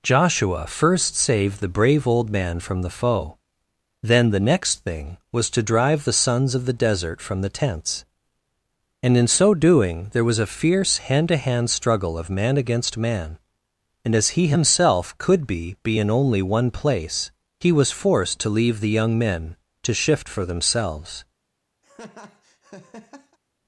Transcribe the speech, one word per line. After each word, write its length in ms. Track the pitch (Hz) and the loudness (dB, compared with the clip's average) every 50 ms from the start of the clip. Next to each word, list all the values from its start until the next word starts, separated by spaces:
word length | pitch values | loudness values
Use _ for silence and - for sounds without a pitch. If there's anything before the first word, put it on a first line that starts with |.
| - | 0
Joshua 600 | - 127 139 175 170 - - 113 95 87 73 78 | 2 2 4 4 2 2 0 -2 -2 -2 -4 -8
first 500 | - - - 151 165 185 175 - - - | -10 -2 0 2 2 2 2 0 -2 -2
saved 460 | - - - 120 104 98 101 98 101 | -2 0 0 2 2 0 -2 -2 -4
the 80 | 101 92 | -8 -6
brave 380 | 92 104 110 127 147 151 - | 0 2 4 4 4 2 2
old 240 | 123 117 120 117 110 | 0 0 0 0 -2
man 280 | 101 98 92 87 87 87 | -2 -4 -2 -4 -6 -6
from 220 | - - 98 92 | -6 -6 -4 -4
the 80 | 90 87 | -4 -6
foe; 480 | - - - 123 117 101 - 80 - _ _ _ _ _ _ _ _ _ _ _ _ _ | -6 -4 -2 -2 -2 -2 -4 -8 -14 _ _ _ _ _ _ _ _ _ _ _ _ _
then 300 | - 110 120 123 120 113 | 0 2 4 4 4 4
the 80 | 101 95 | 2 2
next 440 | 98 120 170 190 - - - - _ | 2 2 0 0 0 -4 -6 -6 _
thing 360 | - 82 78 71 73 87 _ _ _ | -10 -8 -8 -10 -14 -16 _ _ _
was 200 | - 120 113 - | -4 -4 -4 -2
to 120 | - 123 | -2 -2
drive 440 | 110 110 113 113 123 139 156 151 - | 0 2 2 2 4 2 0 0 0
the 120 | 123 110 - | -2 -2 0
sons 360 | - 135 120 123 135 131 120 | 0 0 0 0 0 0 -2
of 100 | 127 123 | -2 -4
the 80 | 131 | -4
desert 480 | 123 117 123 110 104 92 87 80 85 - | -2 0 0 0 0 0 -2 -6 -8 -10
from 220 | - - 101 95 | -8 -6 -4 -4
the 80 | 95 98 | -4 -4
tents 560 | - - 151 131 90 78 - - - - - _ _ _ _ _ _ _ _ _ _ _ _ _ _ _ _ _ _ _ | -4 -4 -4 -4 -4 -6 -6 -8 -8 -8 -12 _ _ _ _ _ _ _ _ _ _ _ _ _ _ _ _ _ _ _
and, 120 | - 123 123 | 2 4 4
in 140 | 123 120 117 | 4 4 4
so 260 | - - 185 208 208 | 4 4 4 4 4
doing, 540 | 156 151 170 180 139 101 87 82 85 95 107 | 4 4 6 6 6 4 2 -2 -6 -10 -4
there 120 | - 120 113 | -2 0 2
was 140 | 117 113 110 | 2 2 0
a 80 | 107 | -2
fierce 520 | - - - - 160 180 190 190 - - - | -4 -4 -2 0 2 2 2 0 -2 -2 -4
hand 300 | - - 131 143 165 165 | -2 0 2 2 2 2
to 80 | 175 | 0
hand 340 | 143 - 131 123 120 120 117 | 0 0 -2 0 0 0 -2
struggle 480 | - - - 120 113 101 95 85 80 82 | -2 -2 0 0 0 2 0 -4 -4 -6
of 120 | 82 85 | -6 -4
man 260 | 95 98 104 123 139 143 | -2 -2 0 2 0 0
against 400 | 123 120 117 117 117 - - 110 | 0 0 -2 -2 -2 -4 -4 -4
man, 400 | 113 117 117 98 82 78 82 - _ _ _ _ _ _ _ _ _ _ _ _ _ | -2 -2 -2 -4 -6 -8 -12 -16 _ _ _ _ _ _ _ _ _ _ _ _ _
and 100 | 117 113 | 2 2
as 220 | 110 104 - - | 2 2 2 0
he 120 | 165 185 151 | 0 2 2
himself 680 | 139 175 151 - - - - - 101 90 90 - - _ | 2 2 2 2 2 4 4 4 2 2 -2 -6 -12 _
could 280 | - - 185 185 143 | 2 2 2 2 2
be 300 | - 95 82 82 87 98 _ _ | -4 -6 -6 -6 -10 -12 _ _
be 160 | 113 110 110 | -2 0 0
in 100 | 104 104 | 2 2
only 320 | 110 127 139 135 113 98 | 2 2 2 2 2 2
one 300 | 95 92 104 113 123 123 | 0 0 0 0 0 0
place 640 | - - - 147 131 92 78 80 - - - - _ _ _ _ _ _ | -2 -2 -2 0 0 0 -4 -6 -8 -8 -8 -8 _ _ _ _ _ _
he 140 | - 175 170 | 0 2 4
was 180 | 147 139 - | 4 2 2
forced 480 | - - - 202 175 110 90 - - - | -2 -2 0 2 2 2 0 -2 -4 -4
to 100 | - 110 | -4 -2
leave 300 | 104 110 117 120 113 107 | 0 2 2 2 0 0
the 100 | 107 107 | -2 0
young 300 | 107 110 110 113 113 113 | 0 2 2 2 0 0
men 380 | 117 107 92 82 80 80 87 _ _ _ _ _ - | 0 0 -2 -4 -6 -10 -14 _ _ _ _ _ -4
to 100 | - 110 | -4 -2
shift 360 | - - - 151 - - - | 0 2 0 0 0 0 -10
for 160 | - 107 92 | -6 -6 -4
themselves. 800 | 87 87 87 - - - 120 110 87 78 78 80 - - - - _ _ _ _ _ _ _ _ _ _ _ _ _ _ - 233 214 214 220 208 202 _ _ _ _ _ _ _ _ 208 190 185 _ - 226 220 _ - 277 _ _ _ _ _ _ _ _ _ | -4 -4 -2 -2 -2 0 0 -2 -4 -6 -8 -12 -14 -16 -18 -18 _ _ _ _ _ _ _ _ _ _ _ _ _ _ -20 -20 -20 _ -20 -20 -20 _ _ _ _ _ _ _ _ -20 -20 -20 _ -20 -20 -20 _ -20 -20 _ _ _ _ _ _ _ _ _